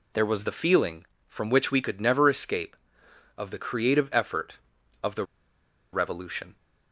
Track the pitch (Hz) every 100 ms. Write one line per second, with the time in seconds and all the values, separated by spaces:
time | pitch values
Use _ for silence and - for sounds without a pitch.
0 | _ 107 107 107 104 - 165 180 95 82
1 | _ _ _ - 110 131 - 135 123 98
2 | 110 127 147 131 - 95 82 _ _ _
3 | _ - _ - 104 101 - 120 120 143
4 | 139 120 - 82 - - _ _ _ _
5 | 107 104 98 _ _ _ _ _ _ 95
6 | 87 87 90 - 92 - _ _ _